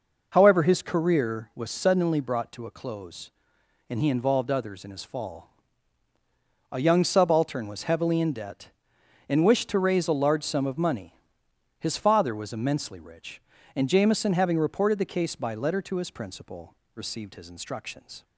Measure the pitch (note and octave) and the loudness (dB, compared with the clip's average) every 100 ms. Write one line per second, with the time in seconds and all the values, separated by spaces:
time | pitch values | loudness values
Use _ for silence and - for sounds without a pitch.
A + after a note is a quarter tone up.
0 | _ _ _ F3+ G3+ F3+ E3 F3+ - F3 | _ _ _ 8 10 8 4 2 0 -2
1 | E3+ E3 A2+ A2+ G#2+ - A2+ - F#3+ F#3 | 2 2 0 -4 -10 -10 -10 0 2 2
2 | E3+ D#3 B2+ A#2+ - - A2+ - C3 G#2 | 2 0 -2 -4 -4 -10 -14 -10 -10 -10
3 | F2+ - - _ _ _ _ _ _ A#2 | -12 -16 -18 _ _ _ _ _ _ -2
4 | D3+ B2+ C3 C3+ B2 C3+ A2+ G2 G2+ G2 | 0 2 2 2 0 -4 -4 -12 -14 -14
5 | - C3 G#2 E2+ - _ _ _ _ _ | -10 -8 -8 -10 -18 _ _ _ _ _
6 | _ _ _ _ _ _ _ C3 D#3 F3 | _ _ _ _ _ _ _ 0 4 4
7 | E3+ G3 F3+ D#3+ D#3+ C3 G#2 G#2 - E3 | 4 4 4 2 0 -4 -8 -8 -2 0
8 | E3+ E3 E3 A#2 G2+ - - _ _ _ | 0 0 0 -2 -10 -14 -20 _ _ _
9 | _ _ - C#3+ F3+ A#3+ - G3+ F#3 F#3 | _ _ -2 4 4 4 2 0 2 2
10 | E3+ D3 C#3+ D#3 - D3 C3+ C3+ E3+ A2+ | 0 0 2 0 -2 -2 -2 -2 -2 -2
11 | E2+ _ _ _ _ _ _ _ E3 - | -8 _ _ _ _ _ _ _ -6 0
12 | G#3 G#3+ D3 G#2+ G#2 A2 C3 D3 - F#2 | 2 2 0 -4 -6 -4 -2 -2 -6 -14
13 | E2 E2 - - _ _ - C#3+ C3 F#3+ | -18 -18 -18 -20 _ _ -10 -4 2 4
14 | G#3 G#3+ G#3+ F3 F3+ E3 D3+ - G#3 G#3 | 4 2 0 2 2 2 0 0 0 0
15 | F#3+ F3+ E3 - A#2 A2 C#3 F#3+ - F#3 | -4 -4 -4 -4 -6 -4 -4 -4 -4 -6
16 | F3+ - G2+ - - F2+ E2 _ _ - | -6 -10 -12 -12 -14 -14 -14 _ _ -14
17 | G#2+ A#2 G#2 - F2 F2 - B2+ - - | -10 -10 -12 -14 -16 -16 -10 -10 -12 -16
18 | _ - _ | _ -20 _